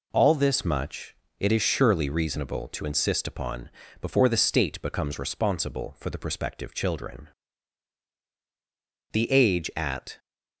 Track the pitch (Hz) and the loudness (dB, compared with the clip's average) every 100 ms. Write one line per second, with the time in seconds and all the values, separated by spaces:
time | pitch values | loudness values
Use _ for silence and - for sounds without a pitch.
0 | _ 117 127 156 139 135 90 71 71 - | _ 4 4 6 2 2 0 0 -2 -8
1 | - _ _ _ 101 110 - - 131 87 | -16 _ _ _ 0 2 0 4 4 4
2 | 71 80 78 76 71 65 58 - 76 71 | 2 0 0 -2 -4 -4 -6 -6 -4 -2
3 | - 87 - - 62 60 58 - - - | 0 -2 -4 -4 -6 -6 -10 -18 -20 -10
4 | - 104 127 113 - 131 85 - 73 - | -2 2 4 4 2 2 0 -2 -4 -2
5 | 76 71 69 - 107 90 - 67 55 - | -4 -4 -8 -2 -2 0 -4 -6 -8 -8
6 | 87 73 82 - - - 60 - 95 82 | -8 -6 -6 -4 -6 -6 -10 -4 -2 -2
7 | 57 60 71 _ _ _ _ _ _ _ | -6 -10 -16 _ _ _ _ _ _ _
8 | _ _ _ _ _ _ _ _ _ _ | _ _ _ _ _ _ _ _ _ _
9 | _ 110 117 135 117 90 80 - 73 67 | _ 0 4 4 4 2 -2 -4 -4 -4
10 | - - _ _ _ _ | -8 -18 _ _ _ _